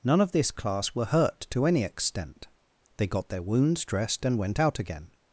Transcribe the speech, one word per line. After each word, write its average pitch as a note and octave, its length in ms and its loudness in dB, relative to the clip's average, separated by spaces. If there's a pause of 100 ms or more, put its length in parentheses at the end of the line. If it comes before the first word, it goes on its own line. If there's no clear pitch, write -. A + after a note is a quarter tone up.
None D3 180 4
of F#3+ 100 2
this D#3 200 2
class G2+ 440 -4
were A#2+ 100 0
hurt - 460 2
to B2 140 0
any E3 180 2
extent. - 640 -6 (500)
They G#2 100 0
got F#2 220 -4
their F#2 120 -6
wounds C3 440 2
dressed G#2+ 400 -2
and B2+ 120 2
went G#2+ 240 -2
out D#3 200 0
again. E2 320 -10 (220)